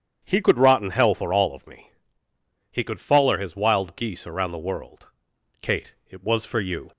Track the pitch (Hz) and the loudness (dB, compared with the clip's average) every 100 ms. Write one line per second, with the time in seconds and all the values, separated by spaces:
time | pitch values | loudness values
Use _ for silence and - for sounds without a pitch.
0 | _ _ - 208 202 120 131 127 101 113 | _ _ -2 0 2 6 6 4 0 0
1 | 117 90 90 98 90 69 - 64 - _ | 2 2 0 0 0 -2 -18 -20 -20 _
2 | _ _ _ _ _ _ _ - 113 101 | _ _ _ _ _ _ _ -8 -6 -8
3 | - 143 135 92 95 101 107 104 92 - | 2 4 4 0 -4 -2 0 2 -2 -6
4 | 117 85 87 85 92 85 87 90 64 - | -8 -6 -8 -4 -4 -4 -6 -6 -10 -20
5 | - _ _ _ _ _ - 95 - _ | -20 _ _ _ _ _ -4 -4 -6 _
6 | _ 92 98 113 - 117 92 85 69 | _ -10 -2 -2 -2 -4 -4 -6 -8